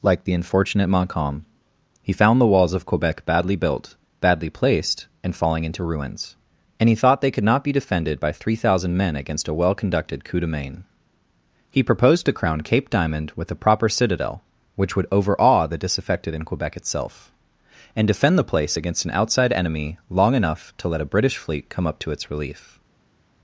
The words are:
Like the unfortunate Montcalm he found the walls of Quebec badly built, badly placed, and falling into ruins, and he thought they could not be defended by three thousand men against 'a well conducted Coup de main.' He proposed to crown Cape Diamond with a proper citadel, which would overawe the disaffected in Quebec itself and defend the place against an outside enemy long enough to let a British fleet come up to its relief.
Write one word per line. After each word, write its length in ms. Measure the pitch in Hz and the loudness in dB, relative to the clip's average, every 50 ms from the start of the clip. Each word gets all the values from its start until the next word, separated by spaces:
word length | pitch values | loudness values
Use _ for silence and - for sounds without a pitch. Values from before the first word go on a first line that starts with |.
| - | 4
Like 200 | 101 90 - _ | 2 0 2 _
the 100 | - 90 | -2 -2
unfortunate 540 | 87 87 - - 95 98 - - 101 101 | -2 -2 0 0 0 0 2 0 0 2
Montcalm 580 | 90 95 92 92 90 - 82 73 71 71 - - _ _ _ _ _ _ _ _ _ _ _ _ | 2 2 0 0 -2 -4 -4 -4 -4 -4 -8 -12 _ _ _ _ _ _ _ _ _ _ _ _
he 100 | - 92 | -6 2
found 280 | - 104 107 120 131 | 4 4 4 6 6
the 60 | 123 | 6
walls 260 | 110 98 92 92 82 90 | 6 6 4 4 4 0
of 140 | 92 - | -4 -2
Quebec 400 | - - 82 85 80 78 - _ | -2 -2 0 0 -2 -2 -4 _
badly 280 | - 82 85 82 92 101 | 0 0 0 0 0 -2
built, 400 | 82 - 78 69 58 - - - _ _ _ _ _ | -2 0 -2 -2 -2 -6 -14 -20 _ _ _ _ _
badly 280 | - 90 90 80 82 78 | 2 2 2 2 -2 -8
placed, 560 | - - - 139 117 82 95 - - - - _ _ _ - | -4 -2 0 0 0 0 -2 -4 -6 -8 -10 _ _ _ -6
and 120 | 92 87 | -6 -4
falling 280 | - - 82 80 82 82 | -2 -2 0 0 -2 -2
into 200 | 80 - - 90 | -4 -6 -6 -6
ruins, 520 | 82 82 73 69 64 50 - - - - _ _ _ _ _ _ _ _ _ | -4 -4 -4 -6 -8 -10 -12 -16 -16 -18 _ _ _ _ _ _ _ _ _
and 100 | 113 117 | 2 2
he 60 | 113 | 4
thought 260 | 110 - 127 135 - | 4 4 4 4 4
they 80 | - 135 | 0 -2
could 140 | - - 101 | 0 0 2
not 200 | 107 117 143 139 | 2 2 2 0
be 80 | 143 | -2
defended 480 | 135 139 - - 101 85 80 78 76 69 | -2 -2 -2 0 -2 -2 0 -2 -2 -2
by 120 | - 76 | -2 -4
three 240 | 76 - - 110 113 | -4 -2 -4 -4 -2
thousand 420 | 110 - 113 95 90 90 90 87 | 0 2 2 2 2 0 0 0
men 180 | 92 98 90 76 | 0 0 0 -2
against 320 | 71 69 - 76 73 - | -4 -6 -6 -8 -6 -4
'a 60 | - 78 | -4 -2
well 220 | 80 87 90 101 | 2 2 2 2
conducted 500 | - - 95 82 80 78 - 73 71 - | 0 -2 0 0 -2 -2 -4 -10 -10 -8
Coup 140 | - - 87 | -4 -4 -2
de 80 | 85 | -2
main.' 360 | 82 78 73 69 67 67 82 95 _ _ _ _ _ _ _ _ _ _ _ _ _ _ _ _ _ | -2 -4 -4 -6 -8 -12 -14 -18 _ _ _ _ _ _ _ _ _ _ _ _ _ _ _ _ _
He 140 | _ 135 123 | _ 0 2
proposed 420 | - 117 - 123 127 165 175 - | 2 2 4 6 4 4 4 2
to 80 | 156 127 | -2 -2
crown 280 | - - 85 78 78 | 0 -2 -2 -2 -2
Cape 280 | 76 - 117 127 - _ | 0 0 0 0 0 _
Diamond 420 | - 98 82 78 78 76 78 76 - | -2 0 0 0 -2 -4 -6 -6 -8
with 160 | - 85 - | -8 -8 -8
a 40 | 85 | -8
proper 320 | - - 110 107 104 113 | 0 2 2 4 4 2
citadel, 540 | 107 - - 123 107 90 78 67 50 - - _ _ _ _ _ _ _ | 0 2 0 0 0 0 -2 -2 -6 -6 -10 _ _ _ _ _ _ _
which 200 | - 98 92 - | -2 -2 0 0
would 100 | 95 87 - | -4 -2 2
overawe 560 | 98 101 95 101 101 - 110 123 131 95 82 | 0 0 2 2 2 4 4 4 4 4 2
the 100 | 76 82 | 0 -4
disaffected 560 | 76 - 92 - - - - 92 - - - 78 | -6 -4 -4 -6 -6 -2 -4 -4 -2 -2 -6 -6
in 120 | 80 82 | -6 -6
Quebec 300 | - 87 71 76 76 - | -6 -6 -6 -6 -8 -8
itself 560 | - _ - - 73 62 - - - - _ _ _ _ _ _ _ _ _ _ - - _ _ | -10 _ -6 -6 -4 -6 -6 -10 -18 -20 _ _ _ _ _ _ _ _ _ _ -20 -20 _ _
and 120 | 110 110 | 0 2
defend 320 | 107 101 - - 147 185 180 | 2 2 4 4 4 4 2
the 120 | 123 - | 2 2
place 280 | - 82 76 76 - | 0 0 0 0 -4
against 260 | 82 78 87 82 - - | -4 -4 -4 -4 -4 -6
an 80 | 85 | -2
outside 400 | - - 110 - - - 127 123 | -2 -2 0 0 0 0 0 0
enemy 460 | 110 98 87 82 80 76 76 76 85 - _ _ | 0 0 -2 -2 -2 -4 -6 -6 -8 -12 _ _
long 260 | 87 92 98 113 139 | 2 2 4 4 4
enough 380 | 131 98 80 78 - - - _ | 2 0 0 -2 -4 -10 -20 _
to 100 | - - | -8 -4
let 140 | 87 82 78 | -4 -2 -2
a 40 | 76 | -4
British 320 | 71 - 101 120 131 - | 0 0 2 2 2 -2
fleet 300 | - - - 78 71 - | -4 -6 -6 -6 -6 -6
come 200 | _ - - 90 | _ -6 -2 -2
up 120 | 80 73 _ | -2 -4 _
to 120 | - 80 | -8 -8
its 200 | 76 - - - | -8 -8 -8 -8
relief. 460 | 76 76 73 67 - - - _ _ _ _ _ _ _ _ _ _ _ _ _ _ _ | -6 -6 -6 -8 -8 -14 -20 _ _ _ _ _ _ _ _ _ _ _ _ _ _ _